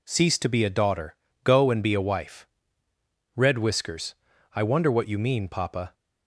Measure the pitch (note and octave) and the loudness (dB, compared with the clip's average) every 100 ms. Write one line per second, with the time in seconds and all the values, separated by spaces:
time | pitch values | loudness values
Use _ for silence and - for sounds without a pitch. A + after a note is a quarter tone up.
0 | - - E3+ - C3 A#2+ G#2 F#2 G#2 F2+ | -6 0 2 2 0 0 0 0 0 0
1 | D#2+ _ _ _ - C3 C#3 A2+ G#2+ G2+ | -8 _ _ _ 4 4 4 2 0 0
2 | F#2+ F#2+ D2+ - - _ _ _ _ _ | 0 -4 -6 -18 -20 _ _ _ _ _
3 | _ _ _ - C3 B2 A2 - - E2 | _ _ _ 0 0 2 -2 -2 -6 -10
4 | - _ _ _ _ G#2+ G#2+ C#3+ D#3+ A#2 | -12 _ _ _ _ -4 0 0 2 0
5 | A2 G2+ A#2 B2 F#2+ - F2+ F2+ F#2 _ | -2 -4 -2 -2 -4 -6 -6 -6 -10 _
6 | _ _ | _ _